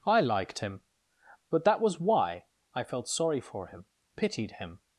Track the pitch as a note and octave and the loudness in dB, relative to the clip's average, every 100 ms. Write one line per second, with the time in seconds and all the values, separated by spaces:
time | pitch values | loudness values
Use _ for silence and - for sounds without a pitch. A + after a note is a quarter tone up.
0 | F#3+ A3+ C3+ G2+ F#2 - G#2 F#2+ _ _ | 6 4 4 2 0 -6 -6 -8 _ _
1 | _ _ - - _ E3 G3 G#3+ A3 E3 | _ _ -20 -20 _ 2 4 4 2 0
2 | F3 G#3 F2 F2 _ _ _ B2+ A#2 B2+ | 2 2 2 -4 _ _ _ -8 -4 -6
3 | A#2 - E3 C#3+ - G2+ F2+ F2+ - _ | -6 -2 0 0 -4 -10 -10 -14 -18 _
4 | _ - G#3 D#3+ G#2 - F2 F2 _ | _ -4 -4 -2 -6 -8 -12 -14 _